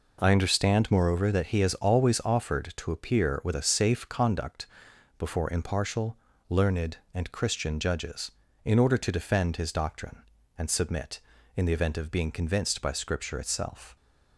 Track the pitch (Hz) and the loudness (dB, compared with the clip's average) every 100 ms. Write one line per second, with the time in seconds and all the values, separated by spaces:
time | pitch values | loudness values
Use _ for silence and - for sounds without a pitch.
0 | _ - 95 98 95 - 98 101 113 95 | _ 0 4 6 4 2 4 4 4 4
1 | 87 87 101 98 85 107 95 - 98 123 | 4 2 2 0 0 2 2 2 2 4
2 | 127 113 110 117 - 71 - - - 80 | 4 2 0 0 0 -4 -4 -8 -6 -6
3 | - 120 78 69 87 73 - - 107 120 | 0 2 2 0 -2 -2 -2 2 2 2
4 | - - 120 87 - - - - - - | -4 0 0 0 -4 -12 -18 -20 -20 -20
5 | _ _ - 90 82 85 - 101 101 - | _ _ -4 -2 -2 -2 -2 -2 -2 -2
6 | 110 - _ _ _ 90 98 90 82 - | -4 -6 _ _ _ 2 4 2 -4 -8
7 | _ 90 85 - 117 - 78 78 90 87 | _ -6 -6 -4 -4 -2 -4 -2 0 -2
8 | 73 - - _ _ _ - 110 127 127 | -6 -10 -14 _ _ _ 2 4 4 2
9 | - 90 - 101 87 85 80 - 78 - | 0 -4 0 0 2 -2 -4 -2 -4 -6
10 | - - - _ _ - 82 - 87 82 | -14 -16 -20 _ _ -8 -4 -2 -2 -2
11 | 67 - _ - _ - 87 80 82 78 | -6 -16 _ -20 _ -2 0 2 0 0
12 | 82 90 80 - 82 98 90 - 71 71 | -2 -2 -2 -2 -2 0 -2 -4 -4 -6
13 | - 73 - 67 - - 85 - - - | -6 -6 -4 -8 -6 -6 -6 -10 -20 -20
14 | _ _ _ | _ _ _